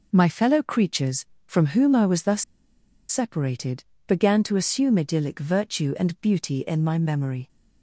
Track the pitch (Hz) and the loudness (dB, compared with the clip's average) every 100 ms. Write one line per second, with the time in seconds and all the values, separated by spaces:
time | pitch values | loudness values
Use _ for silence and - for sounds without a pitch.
0 | _ 185 175 - 240 302 - - 185 - | _ 2 2 2 2 2 0 -2 0 0
1 | 135 131 - - _ 185 151 180 285 262 | -4 -4 -10 -20 _ 0 2 2 4 4
2 | 202 175 - 202 - _ _ _ _ _ | 4 2 0 -2 -4 _ _ _ _ _
3 | - - 233 160 135 127 131 127 _ _ | -6 -4 -4 -4 -4 -4 -6 -8 _ _
4 | - - 202 214 208 202 - - 269 208 | -4 2 4 2 2 -2 -2 0 2 2
5 | 147 160 143 - 147 190 208 - 143 - | 2 -2 -2 -6 -2 -2 -2 -4 -4 -2
6 | 185 170 214 190 - 135 - 160 160 165 | -2 -2 -2 -2 -2 -6 -2 -2 0 0
7 | 165 147 135 127 135 _ _ _ | 0 -2 -4 -6 -10 _ _ _